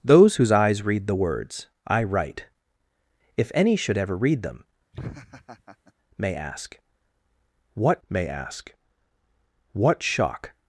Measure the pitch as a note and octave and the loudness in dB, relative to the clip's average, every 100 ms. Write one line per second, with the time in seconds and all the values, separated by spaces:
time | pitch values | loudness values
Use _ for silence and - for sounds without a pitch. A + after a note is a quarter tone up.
0 | A#2+ D#3 G#3 - A#2 G#2 G#2 G#2 G#2 G#2 | 8 8 8 6 2 4 4 0 -2 -2
1 | G2 F#2+ F2+ A#1+ - - - _ - A2+ | -2 -2 -2 -2 -8 -16 -18 _ -4 -2
2 | G#2 F#2+ D2+ - - _ _ _ _ _ | 0 -2 -2 -10 -20 _ _ _ _ _
3 | _ _ _ - A2+ D3 G#3+ G#3+ - G#2 | _ _ _ -4 -2 0 2 2 0 -2
4 | F#2+ F#2 C3 C#3+ C#2+ A#1 _ _ _ - | -2 0 0 0 -4 -12 _ _ _ -12
5 | - - - - - A#2 - - _ _ | -12 -14 -20 -20 -20 -20 -20 -20 _ _
6 | _ - G2 D2+ D2 C2+ - - _ _ | _ -8 -6 -6 -10 -12 -18 -20 _ _
7 | _ _ _ _ _ _ _ - C3+ - | _ _ _ _ _ _ _ -4 -2 -2
8 | _ G2 E2 C#2+ C2 - - _ _ _ | _ -6 -6 -8 -12 -14 -20 _ _ _
9 | _ _ _ _ _ _ _ G2 B2+ - | _ _ _ _ _ _ _ -2 -2 0
10 | - - D#2+ - - _ | -4 -2 -4 -4 -18 _